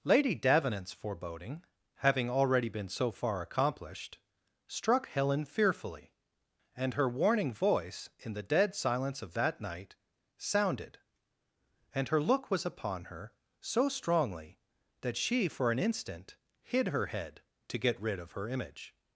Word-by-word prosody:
Lady 270 Hz, -5 st, +6 dB
Davenant's 130 Hz, -, +3 dB
foreboding 100 Hz, -, -8 dB, 0.3 s
having 135 Hz, -3 st, +3 dB
already 130 Hz, -1 st, +3 dB
been 105 Hz, -3 st, -6 dB
so 120 Hz, +6 st, -1 dB
far 95 Hz, -, -2 dB
accomplished -, -, -2 dB, 0.5 s
struck 255 Hz, +3 st, +1 dB
Helen 140 Hz, +2 st, +1 dB
fearfully, 190 Hz, +6 st, 0 dB, 0.6 s
and 130 Hz, 0 st, -2 dB
her 145 Hz, -2 st, +3 dB
warning 140 Hz, -, +2 dB
voice -, -, 0 dB
in 110 Hz, -, -7 dB
the 105 Hz, -, -5 dB
dead 190 Hz, -, +3 dB
silence 135 Hz, -7 st, -1 dB
of 95 Hz, -7 st, -11 dB
that -, -, +1 dB
night 90 Hz, +3 st, -8 dB, 0.4 s
sounded, 205 Hz, -2 st, 0 dB, 1.0 s
and 135 Hz, -1 st, -1 dB
her 155 Hz, +4 st, +3 dB
look 260 Hz, -, +2 dB
was -, -, 0 dB
upon -, -, -5 dB
her, -, -, -13 dB, 0.2 s
so 255 Hz, +4 st, +2 dB
strongly, 155 Hz, -, -1 dB, 0.4 s
that 120 Hz, -2 st, -3 dB
she 230 Hz, -, +2 dB
for 125 Hz, -6 st, 0 dB
an 115 Hz, -, 0 dB
instant 220 Hz, -, -3 dB, 0.3 s
hid 255 Hz, +1 st, +1 dB
her 155 Hz, -7 st, 0 dB
head -, -, -7 dB, 0.3 s
to -, -, -3 dB
get -, -, +1 dB
rid 110 Hz, -2 st, -1 dB
of 85 Hz, -1 st, -11 dB
her 100 Hz, +3 st, -6 dB
image. 130 Hz, -1 st, -7 dB
135 Hz, 145 wpm, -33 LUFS, 110-190 Hz, 1.0 s, Lady